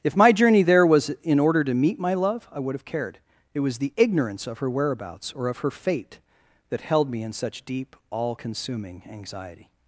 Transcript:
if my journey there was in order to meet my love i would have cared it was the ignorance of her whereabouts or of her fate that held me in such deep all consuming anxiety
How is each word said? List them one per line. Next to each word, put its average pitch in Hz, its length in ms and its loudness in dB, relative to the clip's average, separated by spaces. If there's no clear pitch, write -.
if 151 120 -2
my 214 160 8
journey 220 320 6
there 180 220 6
was 151 260 4
in 151 160 2
order 160 240 2
to 135 100 -2
meet 143 260 0
my 180 160 -2
love 196 360 -4
i 143 80 -10
would 131 140 -6
have 139 120 -12
cared 123 340 -8
it 147 60 -4
was 135 180 -2
the 135 200 -6
ignorance 156 500 0
of 113 120 -10
her 135 100 -2
whereabouts 120 640 -6
or 123 140 -6
of 123 120 -6
her 143 100 -2
fate - 500 -6
that 120 120 -6
held 151 280 0
me 117 120 -6
in 110 120 -8
such - 320 -10
deep 131 300 -8
all 117 260 -4
consuming 107 760 -10
anxiety 95 600 -16